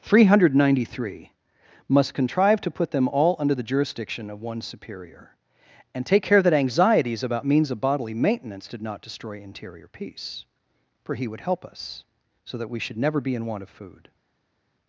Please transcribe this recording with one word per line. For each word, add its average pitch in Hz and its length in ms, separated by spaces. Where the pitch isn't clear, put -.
Three 220 200
hundred 185 320
ninety 139 420
three 98 340
must 139 280
contrive 190 460
to 170 100
put - 200
them 131 160
all 151 300
under 143 160
the 131 100
jurisdiction 113 680
of 104 100
one 113 200
superior, 95 720
and 127 140
take 202 160
care 202 180
that 175 120
anxieties 135 680
about 117 240
means 143 240
of 120 100
bodily 131 360
maintenance 117 520
did 113 140
not 107 200
destroy 104 400
interior 92 460
peace, - 580
for 151 100
He 120 140
would 110 140
help 180 220
us, - 400
so - 120
that 113 120
we 120 100
should 110 200
never 147 220
be 127 160
in 113 100
want 107 160
of 95 80
food. 87 400